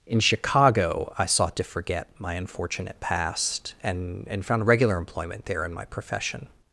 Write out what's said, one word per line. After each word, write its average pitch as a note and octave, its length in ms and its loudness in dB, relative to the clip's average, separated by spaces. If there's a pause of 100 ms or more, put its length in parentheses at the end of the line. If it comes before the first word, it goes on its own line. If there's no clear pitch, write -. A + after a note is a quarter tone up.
In A#2 120 2
Chicago A2 960 4
I F#2+ 100 2
sought - 300 2
to - 60 0
forget - 440 -4 (100)
my F2+ 160 -6
unfortunate F#2 680 -6
past - 840 -4
and F#2 460 -4
and G2 160 -4
found A2+ 200 0
regular A#2 300 6
employment F2 480 -6
there F2 220 -4
in E2+ 80 -8
my - 140 -10
profession. - 600 -6 (260)